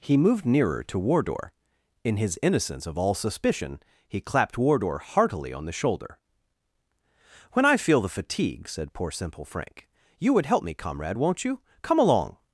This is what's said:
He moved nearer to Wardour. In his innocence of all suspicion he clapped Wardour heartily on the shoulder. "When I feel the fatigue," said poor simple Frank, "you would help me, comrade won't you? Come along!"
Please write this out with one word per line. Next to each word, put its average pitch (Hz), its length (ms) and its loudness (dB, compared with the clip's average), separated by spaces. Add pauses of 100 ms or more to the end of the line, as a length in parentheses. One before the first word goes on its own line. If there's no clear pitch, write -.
He 143 160 2
moved 190 280 4
nearer 117 380 2
to - 160 -4
Wardour. 107 540 -2 (500)
In 110 140 0
his 104 240 -2
innocence 135 460 0
of 78 100 -6
all 95 160 2
suspicion - 680 -2 (300)
he 101 100 -4
clapped - 380 -2
Wardour 120 400 2
heartily 87 560 -2
on 73 120 -8
the 85 60 -6
shoulder. - 460 -4 (1400)
"When 254 100 2
I 285 140 6
feel 147 240 4
the 95 80 -4
fatigue," 92 580 -4
said 76 240 -8
poor 85 200 -4
simple 78 340 -8
Frank, - 420 -10 (320)
"you 240 140 2
would 170 140 4
help 220 160 2
me, 82 100 -6
comrade 76 440 -6
won't 160 280 0
you? 254 160 -4 (220)
Come 320 180 2
along!" 120 380 4 (160)